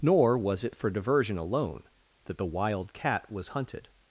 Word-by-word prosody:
Nor 145 -7 +7
was 100 -5 0
it 115 - -3
for 110 - -1
diversion 110 +1 +2
alone 80 -1 -2 0.4
that - - -8
the 95 - -1
wild 95 +2 -2
cat - - -1
was 95 -3 -5
hunted. 135 -3 -6
105 Hz, 175 wpm, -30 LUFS, 95-125 Hz, 0.4 s, Nor